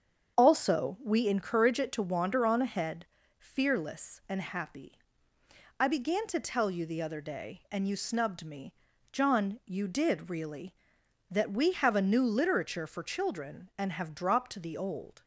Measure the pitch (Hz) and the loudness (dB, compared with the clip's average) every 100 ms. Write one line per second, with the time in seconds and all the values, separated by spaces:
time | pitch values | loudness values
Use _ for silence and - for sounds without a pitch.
0 | _ _ _ - 254 320 - 160 131 190 | _ _ _ 8 8 8 2 2 0 -4
1 | 254 220 226 196 - 226 233 254 269 - | 0 2 4 0 0 4 4 4 -2 -2
2 | 185 180 180 254 226 233 254 - 160 160 | -2 0 0 2 2 2 0 -2 -4 -6
3 | - _ _ _ - - 277 240 151 - | -16 _ _ _ -10 -2 0 0 -2 -8
4 | - - - 190 170 175 156 135 - _ | -10 -12 -6 -6 -4 -8 -8 -12 -18 _
5 | _ _ _ _ _ - - _ 262 285 | _ _ _ _ _ -20 -20 _ 0 0
6 | 240 370 453 311 - 254 208 175 160 165 | 0 -2 -2 -4 -2 -2 0 -2 -4 -4
7 | 160 156 151 135 92 190 _ 202 196 196 | -4 -6 -8 -8 -10 -12 _ -2 -2 -2
8 | - 233 226 175 156 143 247 _ _ _ | -2 -2 -2 -4 -12 -12 -14 _ _ _
9 | _ - 277 240 196 214 - 185 202 214 | _ 0 4 4 2 -4 -6 -4 -2 0
10 | 320 160 170 165 156 143 185 _ _ _ | 2 0 -4 -6 -6 -8 -12 _ _ _
11 | _ _ _ 185 208 202 330 359 254 208 | _ _ _ -2 0 2 2 4 2 4
12 | 190 240 254 214 349 302 156 180 160 - | 4 4 2 2 2 2 -2 -6 -8 -10
13 | - - 381 170 139 151 185 - 196 160 | -8 -2 -2 -2 -10 -12 -16 -6 -6 -4
14 | 160 147 180 233 247 202 165 156 196 139 | -6 -2 2 2 0 -10 -8 -6 -4 -6
15 | - - | -10 -18